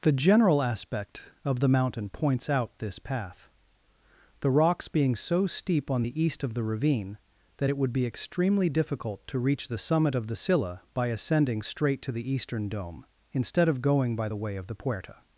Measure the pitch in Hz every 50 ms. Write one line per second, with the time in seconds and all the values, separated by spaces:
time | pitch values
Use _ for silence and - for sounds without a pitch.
0 | - 160 143 131 135 180 208 226 233 196 151 143 135 123 113 - - _ 123 107
1 | 101 _ _ - - - _ _ _ 143 131 123 139 131 131 131 131 127 - 117
2 | 107 98 - - 156 143 131 123 - - 143 135 120 - _ _ 113 104 - -
3 | _ - 135 120 101 90 92 - - _ _ _ _ _ _ _ _ _ _ _
4 | _ _ _ _ _ _ _ _ - 139 131 147 156 170 175 - - - - 156
5 | 139 131 120 - - - 170 180 196 180 - - - - 175 147 - - 135 123
6 | 117 120 139 156 160 165 - - - 123 110 120 113 110 110 107 131 156 143 113
7 | 95 95 104 - _ _ _ _ _ _ _ - 143 135 143 139 135 127 117 131
8 | 123 120 - - - - - - 180 190 202 202 190 165 131 156 156 - 147 -
9 | - 113 101 - _ - - 127 120 139 143 - - - 120 110 - - 160 160
10 | 156 147 127 127 110 110 113 - - - 185 160 104 87 90 90 _ _ _ -
11 | 123 120 117 107 - - 160 156 151 127 117 107 107 - - - 151 143 139 131
12 | - - 117 117 110 131 135 127 - - 123 110 104 101 107 104 90 87 85 92
13 | - _ _ _ _ _ - 131 120 - - 175 170 165 147 127 123 143 143 139
14 | 131 120 113 110 110 110 110 101 107 107 101 95 92 98 110 _ - 135 113 95
15 | - - - - _ _ _